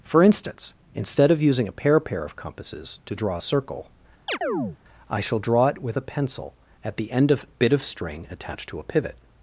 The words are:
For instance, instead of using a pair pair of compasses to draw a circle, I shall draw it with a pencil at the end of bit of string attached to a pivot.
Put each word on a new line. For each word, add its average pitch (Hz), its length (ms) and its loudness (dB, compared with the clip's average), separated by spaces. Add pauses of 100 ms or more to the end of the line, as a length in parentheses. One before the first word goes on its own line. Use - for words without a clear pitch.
For 160 200 4
instance, - 500 2 (220)
instead 143 360 4
of 156 100 2
using 131 260 2
a 92 100 -12
pair 151 220 4
pair 92 260 -4
of 76 100 -12
compasses - 680 -12
to - 100 -6
draw 95 220 -2
a 82 40 -6
circle, - 520 -4 (1200)
I 101 100 -2
shall 113 180 -2
draw 117 300 4
it - 100 -4
with 117 180 -6
a - 100 -4
pencil 127 480 -4 (300)
at 110 120 -6
the 110 140 -6
end 135 200 4
of 139 160 2 (120)
bit 120 140 4
of 139 100 2
string 80 480 -6
attached - 400 -12
to 82 80 -10
a 76 60 -10
pivot. - 320 -2 (260)